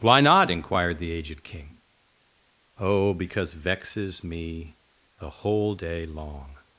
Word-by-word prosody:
"Why 120 +3 +9
not?" 155 +7 +8
inquired 85 0 0
the 85 0 -6
aged 80 -2 -9
King. 80 -1 -16 1.0
"Oh, 100 +1 +2
because 90 -1 -5
vexes 95 +4 -4
me 80 -2 -10 0.4
the - - -11
whole 105 0 -1
day 85 -3 -7
long." 75 -3 -14
85 Hz, 125 wpm, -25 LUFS, 80-100 Hz, 1.0 s, Why